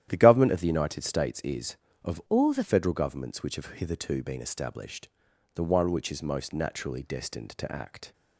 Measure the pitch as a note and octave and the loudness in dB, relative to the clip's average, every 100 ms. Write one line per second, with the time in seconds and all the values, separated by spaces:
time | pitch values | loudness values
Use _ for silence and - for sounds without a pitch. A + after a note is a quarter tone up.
0 | _ F2 A#2 A#2+ C3 F2 E2+ D#2+ D2+ - | _ 10 10 10 4 2 0 0 0 -4
1 | - E2 C2+ - C#2+ B1+ A#1 - _ _ | -4 -2 -2 -4 -6 -6 -6 -12 _ _
2 | - D#2+ - A3+ D4 C#4 A3 G2 F2 D#2+ | -6 -6 0 2 2 0 2 2 2 -2
3 | C#2+ C#2 B1 - D2 - - - E2 E2+ | -4 -4 -10 -8 -8 -8 -10 -10 -6 -6
4 | - C#2 C2 C2 A#1 - B1+ A1 G#1 - | -4 -4 -4 -8 -8 -6 -8 -8 -12 -14
5 | - _ _ _ _ - E2 F2+ F2 E2+ | -18 _ _ _ _ -6 2 4 4 0
6 | - C#2+ D2+ C#2 - D2+ D#2+ - - B1+ | -4 -8 -4 -4 -4 -4 -4 -6 -8 -8
7 | C#2 C2 - A#1 A1 - - C#2+ G#1 - | -8 -8 -8 -10 -12 -10 -8 -8 -12 -16
8 | - _ _ | -20 _ _